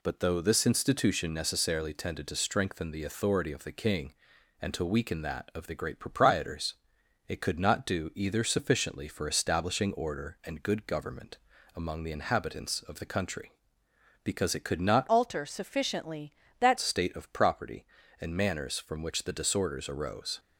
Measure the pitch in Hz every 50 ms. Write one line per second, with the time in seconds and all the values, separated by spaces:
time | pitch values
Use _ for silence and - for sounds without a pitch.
0 | _ 85 80 _ - 90 87 87 80 101 113 - - 123 117 - - - 135 -
1 | - 104 90 - - 82 80 80 78 - - - - - 82 80 80 78 78 -
2 | - 90 82 76 76 - 76 - - - - 104 98 95 - - 87 80 78 78
3 | 73 71 - - - 101 101 92 82 82 69 - - 78 - - - 110 101 82
4 | 69 - - _ _ _ - - _ _ _ _ - 85 - - 90 85 101 117
5 | 113 - 87 80 78 73 67 - - - _ 82 - - 82 - 82 80 - _
6 | - - - - 139 - - 80 - - 76 - - - - _ _ _ _ _
7 | _ _ _ _ _ - 101 - - 101 87 78 90 101 117 - - - 95 82
8 | 78 80 - - 98 98 95 110 113 - - - - - 135 - - - - -
9 | 73 76 - - 76 76 - - - - 85 82 80 90 - - 104 101 - -
10 | 73 78 73 71 71 80 - _ - - 80 76 - - 101 - - - 82 76
11 | 71 - 80 78 73 - - _ _ _ _ - - - _ 87 82 82 78 80
12 | 80 80 78 76 - - 120 107 85 82 - - - - - - - - - -
13 | - - - 101 92 - - - - - _ _ _ _ _ _ _ _ _ _
14 | _ _ _ _ _ 104 95 - 98 87 - 78 - - 92 80 90 98 107 127
15 | 135 - 226 233 240 - - 160 143 - - - - - - 277 269 - - 175
16 | - 160 160 151 147 147 _ _ _ _ _ _ 240 254 254 247 - - - -
17 | 90 90 - - - _ - - 110 90 80 - - - - - _ _ - -
18 | - - - _ 82 82 85 92 101 101 87 76 69 64 - - - - 80 80
19 | 80 82 - - - - 78 - 76 - - 101 95 82 69 65 - - 71 71
20 | 73 62 50 - - - - - _ _ _